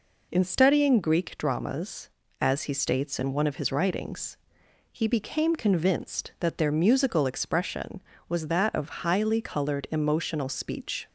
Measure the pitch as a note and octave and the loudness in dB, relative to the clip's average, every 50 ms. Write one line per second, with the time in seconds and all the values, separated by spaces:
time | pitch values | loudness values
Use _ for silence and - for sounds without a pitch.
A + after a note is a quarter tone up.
0 | _ _ _ _ _ _ - F#3 F#3 - - - C4 C4+ D4 D4 D4 C#4+ C4 G#3+ | _ _ _ _ _ _ 0 0 0 0 4 4 4 6 6 4 4 6 4 4
1 | - D#3+ D#3 E3+ F#3 - - - - C#3+ B2 A#2+ B2 - - D3 F3+ - - - | 4 4 2 2 0 -4 -8 -4 -2 -2 0 0 -2 -4 -4 -4 -4 -6 -10 -14
2 | - _ _ _ _ _ _ _ C#3 C3+ C#3 C#3+ - - C#3 - - - C3 C3 | -16 _ _ _ _ _ _ _ 2 2 2 0 -2 -4 -4 -2 0 0 0 0
3 | C#3+ - - - C#3 C#3 C3+ D3 D3+ D3+ C#3 - C#3+ - C3 C#3 F3 G3 - - | 0 -4 -4 -4 -2 -2 0 2 0 0 0 -2 -4 -2 0 0 0 0 -2 -4
4 | - - - - - - - _ _ _ _ _ _ _ _ _ _ _ _ - | -6 -6 -8 -8 -10 -10 -12 _ _ _ _ _ _ _ _ _ _ _ _ -2
5 | A3 G#3+ A#3 G#3+ - - - D#4 D#4 E4 E4+ - - G#3 F#3+ E3 D#3 F#3 E3 - | 0 2 2 0 -2 -2 -2 0 2 2 0 2 2 2 2 4 4 2 2 0
6 | - - - - - - _ _ - E3+ - - D#3 D3+ D3+ D#3 E3+ G#3 C4 B3+ | -4 -8 -10 -10 -10 -12 _ _ -4 -4 0 2 0 2 2 4 4 4 4 4
7 | C4 A#3+ - E3 C#3 C3 B2+ - - _ - E3+ F3+ - - C2+ - - - - | 2 2 2 2 0 2 -2 -4 -6 _ -2 -2 -2 -2 -6 -8 -8 -8 -10 -14
8 | _ - - - _ _ E3+ E3+ D#3+ D3+ E3 F3 G3 - - D3+ D3 - - - | _ -18 -20 -20 _ _ -4 -4 -2 0 0 0 0 0 0 -2 -4 -4 -10 -6
9 | - E3+ F3 G3+ G#3+ G#3+ A3 A3+ A3+ - - D3+ C#3+ C#3+ C#3+ C#3 - - E3 D#3 | -2 0 0 2 2 2 0 0 -2 -2 -2 -2 0 0 -2 -2 -2 -2 -2 0
10 | D3+ D3+ D3+ E3 - - - D3+ C3+ C3 - - - - C3 - - - - - | 2 2 2 0 0 -2 -4 -4 -4 -4 -6 -6 -6 -6 -6 -6 -6 -8 -8 -8
11 | - _ | -8 _